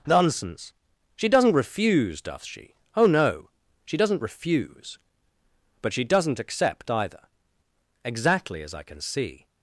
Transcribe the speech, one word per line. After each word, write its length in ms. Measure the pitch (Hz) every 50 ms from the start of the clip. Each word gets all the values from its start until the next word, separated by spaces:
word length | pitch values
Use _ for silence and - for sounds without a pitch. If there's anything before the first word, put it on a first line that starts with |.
| _
"Nonsense! 680 | 147 175 175 180 160 - - 104 87 85 - - - _ _ _ _ _ _ _ _ _
She 140 | - 220 220
doesn't 240 | 254 262 247 240 180
refuse, 680 | 139 120 - - - 214 226 202 151 117 92 78 -
doth 220 | _ - - - -
she?" 320 | - - - - _ _ _ _ _ _
"Oh, 100 | 214 233
no; 440 | 202 156 151 156 120 82 76 - _ _ _ _ _ _ _ _
she 120 | - -
doesn't 240 | 156 214 208 208 160
refuse 760 | 117 107 - - - 165 170 139 92 67 - - - - - _ _ _ _ _ _ _ _ _ _ _ _ _ _ _ _ _
but 120 | - 110
she 120 | - 127 123
doesn't 340 | 120 190 196 165 160 127 -
accept 520 | 113 - - - 185 143 78 _ - -
either, 300 | 120 110 104 92 - - _ _ _ _ _ _ _ _ _ _ _ _ _ _ _ _ _
exactly, 580 | 123 117 113 113 160 185 185 - - 92 78
as 120 | 76 76 78
I 80 | 76
can 180 | 76 - 80 73
see. 460 | - - - 143 127 85 65 - _ _ _ _